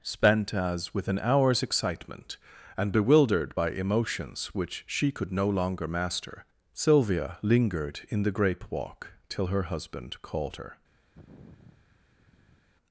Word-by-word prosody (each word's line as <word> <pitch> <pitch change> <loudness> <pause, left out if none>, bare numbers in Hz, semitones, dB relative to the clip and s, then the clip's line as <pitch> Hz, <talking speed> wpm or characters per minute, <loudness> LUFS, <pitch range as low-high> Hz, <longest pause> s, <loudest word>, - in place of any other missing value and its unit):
Spent 105 -1 +3
as 90 -2 -3
with 100 - -3
an 95 0 0
hour's 130 +2 +4
excitement, - - -3 0.4
and 100 +1 -1
bewildered 130 +3 +5
by 85 -1 0
emotions 105 +4 -2
which - - -5
she 145 - 0
could 100 - -7
no 100 +2 +1
longer 90 -4 -2
master, 90 +1 -4 0.3
Sylvia 135 - +3
lingered 105 -10 +1
in 105 - -1
the 105 +1 +1
grape 95 -2 -1
walk - - -8
till 95 - -3
her 100 +1 -1
husband 65 -7 -8
called - - -6
her. - - -13
100 Hz, 125 wpm, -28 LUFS, 90-110 Hz, 0.4 s, bewildered